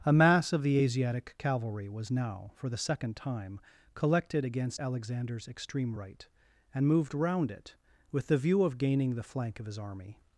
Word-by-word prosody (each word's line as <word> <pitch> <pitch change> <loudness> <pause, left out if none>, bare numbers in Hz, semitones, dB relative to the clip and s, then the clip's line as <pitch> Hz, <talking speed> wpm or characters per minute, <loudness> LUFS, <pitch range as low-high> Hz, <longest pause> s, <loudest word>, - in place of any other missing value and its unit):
A 150 - +4
mass 160 +2 +8
of 165 -5 +1
the 140 -1 +4
Asiatic 125 -2 0
cavalry 115 -8 -2
was 110 +2 -8
now, 110 -6 -3
for 135 - -6
the 120 - -5
second 130 -4 -2
time, 105 -5 -7 0.3
collected 155 -1 +2
against 125 +1 -3
Alexander's 120 -3 -5
extreme 125 -1 -5
right, 100 -2 -13 0.5
and 135 +1 +2
moved 155 -2 +3
round 165 -1 +1
it, - - -16 0.3
with 140 -2 -2
the 150 - +4
view 185 +8 +4
of 135 -8 -1
gaining 135 -2 +2
the 115 - -5
flank 120 -2 -6
of 110 - -10
his 105 0 -9
army. 100 0 -12
125 Hz, 180 wpm, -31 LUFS, 115-145 Hz, 0.5 s, mass